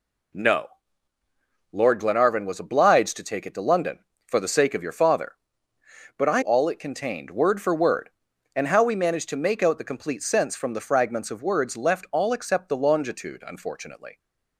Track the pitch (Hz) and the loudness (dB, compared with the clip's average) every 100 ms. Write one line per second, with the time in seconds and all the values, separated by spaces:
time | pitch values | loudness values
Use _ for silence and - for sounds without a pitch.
0 | _ _ _ 90 113 87 - _ _ _ | _ _ _ 0 2 2 0 _ _ _
1 | _ _ _ _ _ _ _ 95 120 113 | _ _ _ _ _ _ _ 2 4 4
2 | 107 110 123 110 98 92 90 127 190 156 | 2 4 4 2 -4 -8 -2 4 6 6
3 | 107 - 98 101 90 101 107 175 127 - | 2 -6 -8 -8 -8 -6 0 0 0 -8
4 | _ _ _ 113 92 - 143 98 85 - | _ _ _ -2 0 2 2 0 -6 0
5 | 160 139 - _ _ _ _ _ _ - | 2 2 -2 _ _ _ _ _ _ -20
6 | - - 143 208 262 123 160 - 151 131 | -20 -2 0 0 2 0 0 -4 -10 -8
7 | 135 87 69 95 170 208 185 160 165 95 | -8 -8 -8 -4 -2 -2 -2 0 2 0
8 | - _ _ _ _ - 139 196 233 208 | -4 _ _ _ _ -4 2 2 2 2
9 | 170 165 - 139 170 220 175 156 - 127 | 0 -2 -6 -4 -2 2 0 0 -6 -8
10 | 156 131 - 220 139 - 127 110 - 135 | -6 -4 0 0 0 -4 -6 -6 0 2
11 | 120 117 - 110 151 185 127 117 143 185 | 2 -2 -6 -6 -2 0 -2 -2 0 -2
12 | - 151 208 240 - 185 - 135 139 156 | -2 -2 0 -2 -2 -4 -2 0 2 2
13 | 127 - 82 65 - 87 - 71 78 62 | 0 -8 -10 -12 -16 -10 -10 -10 -14 -16
14 | 62 - _ _ _ | -18 -18 _ _ _